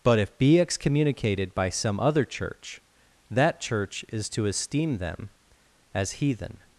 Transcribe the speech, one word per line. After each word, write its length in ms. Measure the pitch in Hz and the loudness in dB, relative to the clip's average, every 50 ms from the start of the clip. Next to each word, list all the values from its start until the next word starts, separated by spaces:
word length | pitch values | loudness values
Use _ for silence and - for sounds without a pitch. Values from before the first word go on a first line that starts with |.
| _ | _
But 160 | 127 117 107 | 4 4 4
if 180 | 101 - - | 2 0 0
be 220 | _ 131 139 160 175 | _ 4 6 6 6
excommunicated 920 | 175 - - - - 156 143 147 151 147 131 - - 110 98 92 95 92 - | 4 2 -2 -2 0 2 2 4 2 2 0 0 0 0 0 0 -2 -4 -2
by 160 | - 92 92 | -2 -2 0
some 300 | - - - 113 101 101 | -2 -2 -2 -2 -2 2
other 260 | 110 147 151 156 120 | 0 2 2 2 0
Church, 560 | - - - 98 - - _ - - - - _ _ _ _ _ _ _ _ _ _ | 0 -4 -8 -8 -8 -8 _ -16 -18 -18 -18 _ _ _ _ _ _ _ _ _ _
that 320 | 110 123 143 165 - - | 2 2 2 2 2 -2
Church 420 | - - 123 104 101 - - - - - | -6 -4 -2 -2 -2 -4 -6 -14 -12 -8
is 180 | - 110 104 - | -8 -6 -6 -4
to 160 | - - 107 | -4 -2 -2
esteem 520 | 104 92 - - - - 143 160 160 131 | 0 -2 -2 -6 -2 -2 -2 -2 -2 -2
them 320 | 92 90 82 85 - - 101 _ _ _ _ _ _ _ _ _ _ _ _ - | -4 -4 -6 -6 -8 -12 -16 _ _ _ _ _ _ _ _ _ _ _ _ -4
as 180 | 101 98 - | -4 -2 -2
heathen. 460 | - - 147 143 123 101 85 - - - - _ _ | -2 -2 -2 -2 -2 -2 -8 -12 -12 -18 -20 _ _